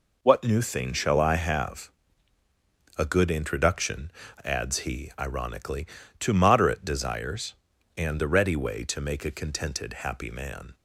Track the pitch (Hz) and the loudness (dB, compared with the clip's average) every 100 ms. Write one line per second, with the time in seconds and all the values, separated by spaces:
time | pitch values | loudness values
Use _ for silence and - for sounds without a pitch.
0 | _ _ 127 131 120 110 - - 64 64 | _ _ 6 6 4 2 2 -4 -4 -2
1 | - 71 78 82 82 76 50 50 - _ | 2 4 4 2 0 -2 -2 -8 -18 _
2 | _ _ _ _ _ _ _ _ _ - | _ _ _ _ _ _ _ _ _ -4
3 | 78 90 87 80 76 69 82 - - - | 2 4 4 2 -2 2 2 2 -6 -6
4 | 73 - - - - 65 62 - - - | -12 -14 -20 -12 -4 -4 -2 -4 -6 -8
5 | - - 69 65 60 53 - 69 76 - | -10 -8 -6 -6 -6 -8 -8 -8 -8 -16
6 | - _ - 95 92 120 82 55 - 69 | -20 _ 0 6 8 8 6 2 -4 -4
7 | 62 57 62 107 - - _ _ _ - | -4 -6 -6 -8 -10 -14 _ _ _ -6
8 | 80 78 76 90 101 76 62 55 60 - | -4 -2 2 4 4 0 -2 -6 -8 -6
9 | 71 73 78 - 78 71 78 69 - - | -4 -4 -6 -6 -8 -4 -6 -6 -10 -8
10 | 69 - 57 58 69 50 - - | -8 -8 -10 -10 -10 -10 -14 -18